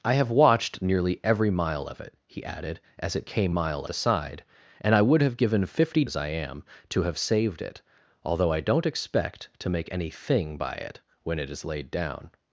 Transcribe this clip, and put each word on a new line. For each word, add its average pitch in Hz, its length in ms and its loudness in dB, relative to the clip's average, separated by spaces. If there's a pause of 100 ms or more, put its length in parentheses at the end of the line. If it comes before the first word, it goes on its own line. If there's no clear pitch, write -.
'I 120 120 2
have 131 160 2
watched 120 500 4
nearly 92 420 2
every 107 280 4
mile 80 360 0
of - 140 -12
it,' - 140 -14 (100)
he - 180 -12
added, - 360 -8 (180)
'as - 180 -4
it - 100 -2
came 92 300 0
mile 80 360 -2
the - 100 -8
side, 76 500 -2 (380)
and 107 140 4
I 104 60 8
would 139 200 6
have 135 140 2
given 107 300 2
fifty 156 400 0
as - 120 -6
I 73 120 -4
am, 76 360 -6 (260)
to 87 140 0
have 85 140 -2
saved 107 440 0
it, - 180 -10 (440)
although 85 280 2
I 78 80 0
don't 120 260 0
expect - 600 -4 (120)
to 95 100 -4
make 85 200 -2
any 87 200 -4
thing 78 480 -2
by 69 160 -6
it - 260 -12 (240)
when 80 160 -2
it 69 100 -6
is 71 140 -10
laid 76 260 -8
down.' 82 420 -6 (200)